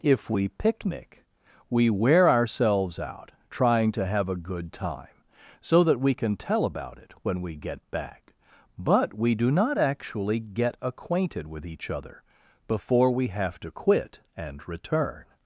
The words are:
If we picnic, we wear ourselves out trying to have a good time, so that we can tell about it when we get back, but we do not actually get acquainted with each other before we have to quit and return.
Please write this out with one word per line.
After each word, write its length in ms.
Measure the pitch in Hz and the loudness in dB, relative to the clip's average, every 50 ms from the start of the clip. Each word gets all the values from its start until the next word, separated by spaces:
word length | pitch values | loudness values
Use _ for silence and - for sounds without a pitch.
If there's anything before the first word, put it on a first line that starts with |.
| - | 6
If 280 | 147 135 120 - - | 4 4 4 2 -2
we 160 | 107 101 98 | 0 0 0
picnic, 760 | 98 _ - - 220 220 _ - 92 78 65 - _ - - _ _ _ _ _ _ _ - _ _ | -2 _ 0 0 0 0 _ -6 -6 -6 -6 -12 _ -20 -20 _ _ _ _ _ _ _ -20 _ _
we 200 | 123 120 120 117 | 2 4 4 4
wear 380 | 107 95 110 127 156 180 185 | 4 2 4 4 6 6 6
ourselves 720 | 165 131 120 120 - - - 123 110 104 98 95 90 85 | 6 4 4 2 0 0 2 2 4 4 2 0 -2 -4
out 340 | - 78 65 - - - - _ _ _ _ | -8 -8 -8 -8 -14 -16 -20 _ _ _ _
trying 400 | - - 131 120 120 117 113 110 | -2 2 2 4 4 4 2 2
to 140 | 104 110 95 | 0 0 -2
have 220 | 92 107 104 98 92 | 0 0 0 0 -2
a 60 | 92 | -4
good 380 | 90 82 87 92 87 87 82 - | -6 -4 -6 -6 -6 -6 -8 -8
time, 500 | - 95 87 73 69 78 - _ _ _ _ _ - - - - _ | -6 -6 -6 -6 -8 -12 -18 _ _ _ _ _ -20 -20 -20 -20 _
so 220 | - - 165 170 175 | -2 2 4 4 6
that 160 | 160 143 120 | 6 4 4
we 160 | 131 139 131 | 2 0 2
can 200 | - 120 107 104 | 2 0 0 0
tell 280 | - - - 208 226 156 | -2 -2 -2 0 0 0
about 320 | 98 73 76 69 62 - | -2 -2 -6 -8 -8 -12
it 160 | - - _ - - | -16 -20 _ -20 -6
when 200 | _ 107 92 90 | _ -4 -2 -2
we 140 | 90 87 80 | -4 -6 -8
get 240 | 76 - 82 76 - _ _ | -6 -8 -8 -8 -8 _ _
back, 420 | - 82 73 64 - - _ _ _ _ _ _ - - _ _ _ - | -6 -6 -6 -6 -12 -18 _ _ _ _ _ _ -20 -20 _ _ _ -6
but 340 | 92 123 175 240 - - - | 0 2 2 2 2 0 -2
we 220 | 104 113 120 117 | 0 0 2 2
do 160 | 107 117 123 | 2 2 2
not 260 | 143 170 220 277 294 | 4 2 2 2 2
actually 640 | 226 160 135 143 _ - - - 110 98 101 107 117 | 0 0 0 0 _ -10 -10 -6 -4 -2 0 -2 -2
get 360 | 113 107 95 113 117 120 - _ | -4 -6 -4 -2 -2 -2 -2 _
acquainted 640 | - 127 - - - - 170 185 190 - - 92 78 | -8 -8 -8 -8 -6 -2 -2 0 0 -2 -4 -8 -8
with 200 | 78 80 78 76 | -8 -10 -10 -8
each 260 | 85 82 - - - | -10 -10 -10 -6 -6
other 320 | 82 73 69 - - - _ _ _ _ _ _ _ _ _ | -6 -6 -6 -10 -18 -20 _ _ _ _ _ _ _ _ _
before 440 | - 113 101 - - 127 123 127 127 | -4 -4 -4 0 2 4 4 4 4
we 160 | 123 127 131 | 2 0 -2
have 320 | 107 92 104 98 87 - - | -2 -2 -2 -4 -4 -4 -8
to 100 | - 80 | -12 -12
quit 500 | - - - 196 202 143 - - - - _ _ _ | -12 -2 2 2 2 2 0 -6 -16 -20 _ _ _
and 320 | - 82 73 71 71 - | -10 -10 -10 -10 -12 -10
return. 580 | - 85 85 - - 156 156 160 71 64 - - _ _ _ _ | -10 -10 -10 -6 -4 -2 -2 -2 -4 -6 -12 -20 _ _ _ _